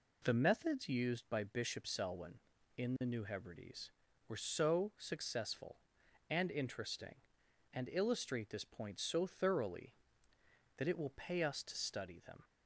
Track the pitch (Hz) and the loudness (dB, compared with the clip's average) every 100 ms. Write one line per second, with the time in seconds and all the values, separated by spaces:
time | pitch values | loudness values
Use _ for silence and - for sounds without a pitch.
0 | _ _ - 120 156 226 330 277 - 123 | _ _ 2 6 6 6 2 -2 0 2
1 | 123 120 - 110 104 120 117 117 - - | 2 0 0 -2 0 -2 -2 -4 -4 -2
2 | 95 90 85 - _ _ _ - 123 127 | -2 -2 -8 -12 _ _ _ -4 -2 0
3 | 127 120 104 98 90 85 85 - - _ | 0 0 -2 -4 -6 -12 -12 -12 -14 _
4 | _ _ - 110 - - 156 170 208 - | _ _ -8 -6 -2 2 4 4 2 -4
5 | - 156 - 120 107 - - - _ _ | -6 -4 -2 -2 -2 -6 -10 -14 _ _
6 | - - _ 160 180 143 131 - 107 - | -20 -20 _ 0 2 0 0 -2 -6 -6
7 | - - _ _ _ _ _ 135 127 175 | -8 -12 _ _ _ _ _ -4 0 2
8 | 214 233 - 123 107 104 - - 104 - | 2 2 0 -2 -2 -6 -6 -6 -6 -4
9 | - 165 185 - 190 175 104 87 - - | 0 2 0 2 2 4 2 -2 -10 -18
10 | _ _ _ _ - - _ - 156 175 | _ _ _ _ -20 -20 _ -2 0 0
11 | 143 - - 180 156 - - - - - | -2 -4 -2 2 2 0 -6 -4 -4 -4
12 | 92 85 - 85 - _ | -6 -10 -14 -16 -18 _